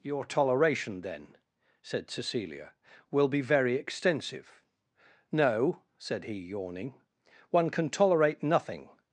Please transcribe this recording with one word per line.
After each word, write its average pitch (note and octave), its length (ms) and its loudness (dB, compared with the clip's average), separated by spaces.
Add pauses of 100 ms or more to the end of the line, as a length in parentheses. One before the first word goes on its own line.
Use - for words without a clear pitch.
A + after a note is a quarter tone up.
"Your C#3 240 -4
toleration, C3 760 2
then," D#2 360 -12 (440)
said - 280 -6
Cecilia, E2 640 -8 (380)
"will C#3+ 160 4
be C#3+ 140 0
very B2+ 340 4
extensive." - 880 -4 (680)
"No," C#3+ 520 2 (160)
said G2 260 -6
he, G#2 140 -8
yawning, F#2 560 -8 (560)
"one E3 200 4
can D#3+ 180 -2
tolerate D#3 540 2
nothing! G#2 480 -2 (220)